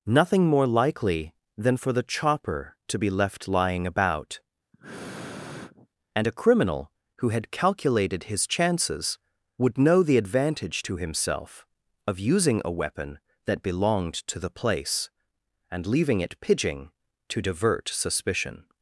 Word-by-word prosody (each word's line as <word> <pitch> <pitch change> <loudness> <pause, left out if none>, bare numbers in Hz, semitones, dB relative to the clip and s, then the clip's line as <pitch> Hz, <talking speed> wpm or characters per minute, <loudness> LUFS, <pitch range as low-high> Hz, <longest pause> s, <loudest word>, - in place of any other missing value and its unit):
Nothing 165 - +5
more 140 -3 +5
likely 115 - +1 0.2
than 125 +4 +2
for 130 +1 -2
the 125 -1 0
chopper 150 - -2
to - - -2
be 105 - 0
left 100 0 -2
lying 90 -1 +1
about, 90 - -1 1.8
and 110 +1 +1
a 115 - +1
criminal 80 - +3 0.3
who 120 - 0
had 110 -1 -4
calculated 120 - +1
his 105 -4 0
chances 175 0 +1 0.4
would 125 +2 +1
know 170 +7 +7
the 145 -6 +4
advantage 130 +8 0
to 95 - -5
himself 85 -4 -4 0.4
of 105 -3 -2
using 135 - +3
a 85 - -3
weapon 75 -3 -6 0.2
that - - -2
belonged 95 -2 0
to - - -5
the - - -6
place, - - -1 0.6
and 90 0 -7
leaving 130 - +2
it 85 - -7
pidging 70 -1 -1 0.4
to - - -3
divert 95 -4 0
suspicion. - - -1
110 Hz, 135 wpm, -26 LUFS, 90-145 Hz, 1.8 s, know